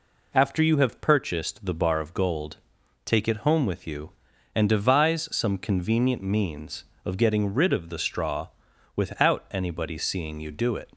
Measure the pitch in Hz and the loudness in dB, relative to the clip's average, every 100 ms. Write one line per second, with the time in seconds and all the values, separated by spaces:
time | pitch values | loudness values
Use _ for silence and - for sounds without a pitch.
0 | _ _ _ 135 139 - 160 147 127 - | _ _ _ 2 2 2 2 4 2 0
1 | - 147 - 85 - - 98 85 85 80 | 2 2 2 -4 -4 -6 -6 0 2 2
2 | 78 92 92 80 76 - _ _ _ _ | -2 -2 0 -2 -6 -12 _ _ _ _
3 | - 113 104 107 151 160 117 85 - 73 | 0 0 0 0 2 2 0 -2 -6 -8
4 | 78 _ _ _ _ 110 104 107 107 135 | -10 _ _ _ _ 0 2 4 4 4
5 | 160 165 - - 104 98 - 92 90 113 | 2 -2 -6 -4 -2 -2 0 -2 0 0
6 | 127 117 95 104 92 73 78 - - _ | 0 -2 -2 0 0 -4 -10 -14 -16 _
7 | - 95 113 107 104 107 180 117 82 82 | -6 2 2 4 0 0 0 0 -4 -8
8 | - - 80 73 80 _ _ _ _ - | -6 -2 -2 -4 -8 _ _ _ _ -4
9 | 95 - 156 151 - 98 87 80 78 78 | -4 2 2 2 -4 -4 -4 -4 -6 -6
10 | - 95 80 78 78 78 120 85 - | -6 -6 -6 -8 -8 -4 -2 -2 -8